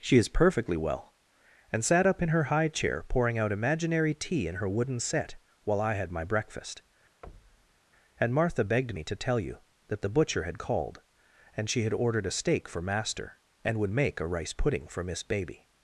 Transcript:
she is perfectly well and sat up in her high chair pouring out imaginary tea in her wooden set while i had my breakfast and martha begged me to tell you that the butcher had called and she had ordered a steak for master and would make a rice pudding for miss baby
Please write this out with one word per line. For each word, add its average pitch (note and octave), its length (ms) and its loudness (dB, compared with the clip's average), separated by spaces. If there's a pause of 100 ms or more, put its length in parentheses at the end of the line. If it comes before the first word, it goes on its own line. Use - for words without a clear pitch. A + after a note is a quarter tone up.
she - 140 6
is G#2+ 120 6
perfectly A#2+ 480 4
well D#2 360 -4 (580)
and A2 140 0
sat F3+ 220 6
up F3+ 160 4
in E3+ 60 2
her D#3+ 160 4
high D#3 240 2
chair D2 340 -2
pouring A#2+ 340 2
out G#2+ 140 2
imaginary D#3 640 2
tea B2+ 320 -2
in E2+ 80 -4
her G2 120 -2
wooden A#2+ 320 0
set - 360 -2 (280)
while G#2 160 2
i A2 140 0
had F#2+ 180 -2
my E2+ 120 -4
breakfast - 580 -4 (1400)
and A#2 120 2
martha D3+ 320 2
begged A2+ 320 0
me F2 120 -8
to G2+ 120 -6
tell B2 240 0
you C#2 200 -6 (300)
that G#2+ 120 -4
the G2+ 80 -2
butcher A#2+ 340 2
had E2 140 -6
called D#2+ 460 -4 (520)
and G#2+ 140 -4
she A2+ 160 -2
had A2 80 0
ordered A2 340 0
a F2 60 -2
steak - 340 -2
for - 140 -8
master G2+ 600 -6 (200)
and A2+ 160 -2
would G2+ 140 0
make C3 300 -2
a D#2+ 60 -2
rice E2+ 260 -4
pudding D#2+ 340 -2
for - 160 -8
miss F2+ 180 -6
baby - 460 -6 (160)